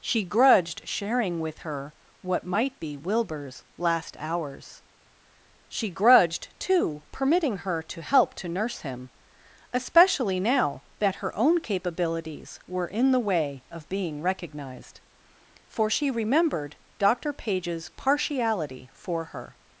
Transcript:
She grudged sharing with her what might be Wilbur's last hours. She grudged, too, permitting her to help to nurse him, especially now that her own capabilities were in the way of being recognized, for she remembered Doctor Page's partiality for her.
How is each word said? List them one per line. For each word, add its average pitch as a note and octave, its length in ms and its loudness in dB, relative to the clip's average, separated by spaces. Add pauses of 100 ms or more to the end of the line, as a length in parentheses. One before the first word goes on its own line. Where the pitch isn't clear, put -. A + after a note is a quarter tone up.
She A3 200 -2
grudged G3+ 640 4
sharing G3+ 520 -2
with D#3+ 200 -4
her D3 340 -6 (280)
what F3+ 220 -2
might A3 360 -2
be D3 180 -6
Wilbur's D#3+ 680 -4 (120)
last E3 400 -2
hours. D#3 640 -6 (880)
She - 240 -6
grudged, F#3+ 680 4
too, F#3+ 540 0
permitting C#4 460 0
her E3 260 -4
to - 180 -12
help A#3+ 340 4
to - 140 -6
nurse G3 320 -4
him, B2+ 300 -8 (640)
especially B3 680 4
now F#3+ 420 0 (160)
that G3 240 0
her F#3+ 140 -4
own D#4+ 240 4
capabilities E3 1040 -4
were F3+ 220 -2
in B3+ 240 2
the B3+ 100 4
way D#3+ 480 0
of E3 200 -10
being E3 340 -4
recognized, D3 760 -6 (680)
for G#3+ 200 0
she C#4 220 0
remembered A3+ 680 0 (200)
Doctor A#3+ 340 2
Page's F3 580 -4
partiality A3 1040 -2
for E3 320 -4
her. B2+ 300 -12 (240)